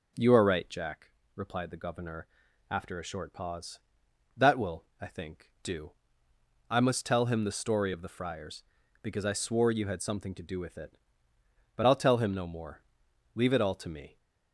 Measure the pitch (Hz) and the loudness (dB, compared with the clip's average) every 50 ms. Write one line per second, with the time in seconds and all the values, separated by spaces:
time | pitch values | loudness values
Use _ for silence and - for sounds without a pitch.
0 | _ _ _ - 117 120 123 117 104 101 92 87 - - - 90 82 78 78 _ | _ _ _ 2 6 8 8 8 8 6 4 2 -2 -6 -8 -8 -6 -8 -8 _
1 | - _ _ _ _ _ _ - 98 _ - 92 87 82 85 82 - 87 85 - | -18 _ _ _ _ _ _ -12 -10 _ -6 -8 -8 -8 -10 -10 -10 -10 -8 -8
2 | 87 82 80 82 - _ _ _ _ _ _ _ _ _ 104 98 - - 92 85 | -10 -10 -10 -12 -14 _ _ _ _ _ _ _ _ _ -6 -6 -6 -6 -10 -10
3 | 82 - - 98 85 78 _ - 90 87 85 87 - - - - _ _ _ _ | -8 -8 -8 -8 -8 -10 _ -10 -8 -8 -8 -8 -10 -14 -18 -18 _ _ _ _
4 | _ _ _ _ _ _ _ 110 131 139 139 131 107 90 80 80 _ _ _ _ | _ _ _ _ _ _ _ 4 6 6 6 4 -2 -4 -6 -10 _ _ _ _
5 | 98 - _ - 85 78 80 _ - _ _ _ _ - 90 76 76 - _ _ | -16 -14 _ -12 -12 -12 -12 _ -20 _ _ _ _ -8 -8 -8 -8 -16 _ _
6 | _ _ _ _ _ _ _ _ _ _ _ _ _ _ 113 120 123 127 127 - | _ _ _ _ _ _ _ _ _ _ _ _ _ _ 0 2 2 2 0 -2
7 | - - 123 120 120 120 120 113 107 101 - - - 117 110 107 101 95 92 85 | 0 2 2 2 4 2 2 0 0 -2 -4 -4 -2 0 0 0 0 0 -2 -6
8 | 87 85 - - 90 87 82 78 76 82 - - _ _ _ _ _ _ _ _ | -8 -16 -12 -10 -8 -8 -8 -10 -12 -14 -16 -18 _ _ _ _ _ _ _ _
9 | - 107 87 107 95 104 98 - - - 113 113 120 117 113 110 104 98 95 90 | -10 -6 -4 -2 -2 -2 -2 -2 -4 -2 2 2 4 4 2 0 -2 -4 -4 -6
10 | - - 107 98 - 98 92 - 85 80 92 90 87 82 - - 76 - _ _ | -4 -6 -6 -6 -6 -8 -10 -10 -10 -8 -8 -8 -8 -8 -10 -14 -14 -14 _ _
11 | _ _ _ _ _ _ _ _ _ _ _ _ _ _ _ - 110 123 139 - | _ _ _ _ _ _ _ _ _ _ _ _ _ _ _ 2 4 4 4 6
12 | - 139 123 117 117 101 98 95 90 85 82 82 82 73 73 - _ _ _ _ | 6 4 6 6 4 0 0 -2 -4 -6 -8 -10 -12 -12 -16 -18 _ _ _ _
13 | _ _ _ _ _ _ _ 107 120 127 135 123 107 98 95 - - 90 78 73 | _ _ _ _ _ _ _ 2 2 4 4 4 2 2 0 -2 -8 -10 -10 -10
14 | 69 - _ _ _ _ _ _ _ _ | -14 -16 _ _ _ _ _ _ _ _